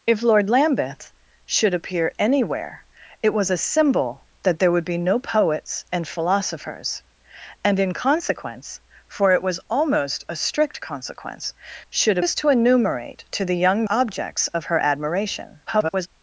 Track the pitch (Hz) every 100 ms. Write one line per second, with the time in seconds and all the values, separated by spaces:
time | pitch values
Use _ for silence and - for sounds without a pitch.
0 | - 220 233 214 196 247 311 220 131 139
1 | - _ _ _ - - 214 180 - 180
2 | 165 - 214 277 185 123 76 151 _ _
3 | - - 220 208 190 180 - 311 302 190
4 | 127 131 _ _ 190 165 180 175 165 175
5 | 175 233 - 214 180 151 - - - 180
6 | 160 - 170 196 190 160 - 104 - -
7 | _ _ _ - - - 202 196 190 -
8 | 262 320 262 - 123 117 - - _ -
9 | _ - 196 185 185 175 _ 247 320 180
10 | 139 - - - - - 294 - - 156
11 | - - - - - - - - - -
12 | 226 180 349 - 294 254 233 254 208 131
13 | 120 - - - 180 180 180 202 220 226
14 | 247 - 95 - - 170 - 170 147 143
15 | 151 180 208 - 52 - - - 160 190
16 | 175 _